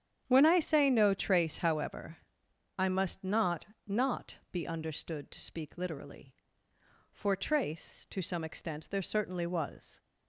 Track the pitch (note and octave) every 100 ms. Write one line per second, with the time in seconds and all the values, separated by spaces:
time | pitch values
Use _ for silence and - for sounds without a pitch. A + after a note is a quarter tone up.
0 | _ _ _ B3+ D#4 F4+ - D4+ C#4+ A#3+
1 | G#3 G3 - F3+ D#3+ - E3+ D#3 C3 -
2 | - E3 _ _ _ _ _ - F#3 F#3
3 | F#3+ - F#3 G#3+ F#3+ E3+ - - - G3+
4 | C4+ F#3 - - _ F3+ - D#3+ D#3+ D#3
5 | - D3+ C#3+ - - - D3+ - F3+ D#3
6 | - - C#3 _ _ _ _ _ _ _
7 | _ - G3+ F#3+ - D4+ D#3 E3 - -
8 | - G3 F3 E3+ D#3+ - - D3+ - G3
9 | F#3 G#3+ - F3+ E3+ F3 C#3+ - - -
10 | _ _